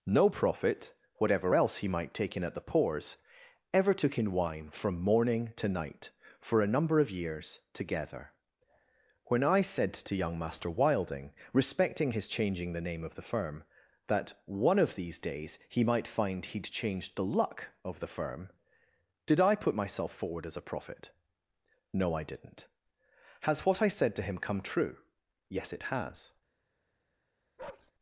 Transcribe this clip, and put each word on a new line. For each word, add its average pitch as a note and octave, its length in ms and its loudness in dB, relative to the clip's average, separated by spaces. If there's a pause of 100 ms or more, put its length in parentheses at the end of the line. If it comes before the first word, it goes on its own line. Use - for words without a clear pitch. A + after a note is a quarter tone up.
No D3+ 260 6
prophet, - 640 0 (260)
whatever G2 360 4
else D3 260 4
he G2+ 100 0
might E2+ 240 -2
take G2+ 240 -2
in F2+ 80 -2
at D#2+ 100 -6
the - 60 -6
pores, F2+ 560 0 (560)
ever F#3+ 200 4
took D3+ 240 2
in G#2+ 140 0
wine D#2+ 400 -2
from F2+ 300 -2
morning A2+ 560 2
to A2 100 -2
night, F2 440 -4 (280)
for A2 220 2
a G2+ 60 2
number D3+ 340 4
of B2 100 2
years E2 500 -4 (120)
together. E2 580 -6 (920)
When B2 180 2
I F3 160 4
said A2+ 340 2
to - 220 -2
young E2+ 240 -2
Master E2 300 -4
Wilding, E2+ 640 0 (200)
respecting C3+ 600 2
his A2+ 160 -2
changing F2 460 0
the E2+ 80 -4
name E2+ 220 -4
of D#2+ 120 -8
the - 80 -12
firm, D#2+ 420 -4 (420)
that - 280 0 (100)
one A#2 320 2
of F3+ 180 4
these E2+ 240 -4
days D#2 480 -4
he A#2+ 160 2
might A2+ 240 2
find F#2+ 380 -2
he'd G2 200 -6
changed - 520 -4
the G2 100 0
luck - 460 -2 (120)
of F2+ 160 -8
the E2+ 80 -6
firm D#2 420 -8 (800)
did D3+ 140 6
I G3+ 140 6
put - 180 0
myself F#2+ 380 -2
forward E2 340 -6
as D#2+ 100 -6
a D2 60 -8
prophet? - 500 -10 (800)
No, F#2 220 2
I D#2 100 -2
didn't. - 440 -12 (760)
Has D#3 240 0
what F#3+ 160 4
I G#3+ 60 4
said B2 300 2
to G#2+ 60 -2
him F#2+ 140 -4
come G2 240 -2
true? - 360 -2 (520)
Yes, - 240 -4
it - 100 -10
has. - 520 -6 (1700)